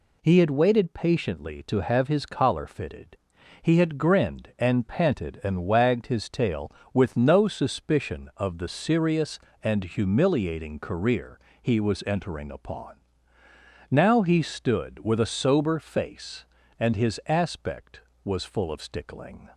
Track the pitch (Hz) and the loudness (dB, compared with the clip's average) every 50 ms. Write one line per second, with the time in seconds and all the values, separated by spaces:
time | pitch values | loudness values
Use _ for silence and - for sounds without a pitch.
0 | _ _ _ _ _ 156 170 180 175 151 139 139 160 196 220 226 190 165 _ - | _ _ _ _ _ 6 6 6 6 4 4 2 4 4 4 4 2 0 _ -4
1 | - 170 170 160 - - 90 76 71 80 76 73 - - 110 101 87 - 117 131 | 0 0 0 2 0 -6 -6 -6 -10 -12 -12 -12 -6 -2 -2 -2 0 2 0 0
2 | 131 131 151 147 - - - - 131 127 95 78 71 - - - 92 73 - - | 2 0 -2 -2 -4 -6 -2 0 2 2 2 0 -6 -10 -10 -10 -10 -10 -10 -16
3 | - _ - _ _ _ _ _ - - - - - 165 165 170 175 165 151 131 | -18 _ -20 _ _ _ _ _ -20 -20 -20 -4 2 4 4 4 4 2 0 -2
4 | 147 160 190 190 123 82 69 65 - - _ - 117 123 123 123 113 - - - | 2 2 4 2 2 0 -4 -10 -16 -20 _ -2 0 2 2 2 0 -2 -2 0
5 | 170 151 120 - 85 71 69 - - 98 95 90 87 92 107 117 123 127 127 120 | 0 0 0 -2 -6 -10 -10 -6 -4 -4 -2 -2 0 2 4 4 4 4 2 -2
6 | - - 127 110 - - - - 123 101 80 73 73 - _ - - _ _ 127 | -2 -4 -4 -4 -4 -8 -4 -2 -2 -2 -2 -6 -8 -12 _ -20 -20 _ _ 2
7 | 127 117 - 120 120 139 170 202 220 202 - - 147 127 - - _ - 156 143 | 2 4 4 2 4 6 6 6 4 2 -2 -2 -4 -4 -4 -8 _ -2 -2 -2
8 | - - - 71 69 73 _ - 101 98 85 85 87 82 - - - - 156 165 | 0 -4 -10 -10 -10 -16 _ -6 -4 -4 -4 -6 -8 -8 -8 -8 -2 -2 0 0
9 | 160 160 156 160 151 - - - - _ _ _ - 110 107 104 92 87 - - | 0 0 0 -2 -2 -4 -6 -18 -18 _ _ _ -2 0 0 0 -2 -4 -4 -2
10 | 104 95 98 120 175 202 180 123 95 85 82 80 80 78 78 73 - - 101 85 | 0 2 4 4 4 2 2 0 -2 -4 -6 -6 -8 -10 -12 -12 -8 -8 -6 -2
11 | 92 120 123 87 65 - - _ _ _ _ _ _ - 117 107 107 104 98 - | 0 0 0 -2 -4 -10 -20 _ _ _ _ _ _ 0 0 0 2 0 -2 -2
12 | - 101 101 98 - 98 80 73 73 71 67 - _ - 80 - - - - _ | -2 -4 -4 -4 -4 -6 -8 -8 -10 -12 -14 -14 _ -12 -12 -12 -12 -16 -20 _
13 | _ _ _ _ _ _ _ _ _ - - - - - _ - - _ 127 139 | _ _ _ _ _ _ _ _ _ -20 -20 -20 -20 -20 _ -20 -6 _ 2 4
14 | 175 214 240 240 196 165 175 170 147 - - - _ 131 110 87 67 64 64 - | 4 6 4 4 4 4 4 2 2 0 -8 -4 _ 0 0 0 -2 -8 -14 -6
15 | - 107 113 107 113 - - - - 135 139 151 147 156 160 156 - - - - | -2 0 2 2 0 -2 -2 0 2 4 4 4 2 0 -4 -4 -8 -4 -4 -4
16 | - - - - - - - - - _ _ _ _ _ _ _ 117 117 113 98 | -4 -4 -10 -18 -16 -16 -16 -18 -20 _ _ _ _ _ _ _ 0 0 2 2
17 | 120 113 101 - _ - 156 170 135 - - - _ 87 69 62 _ _ - - | 0 0 -2 -4 _ -2 0 0 0 -2 -6 -8 _ -8 -8 -8 _ _ -20 -20
18 | _ _ _ _ _ 101 98 90 - - - 113 95 80 76 76 - - - - | _ _ _ _ _ -4 -4 -4 -4 -6 -4 -4 -4 -4 -6 -8 -10 -10 -10 -10
19 | 73 - - - 64 64 - - 73 - - | -10 -10 -16 -16 -16 -18 -18 -20 -20 -20 -20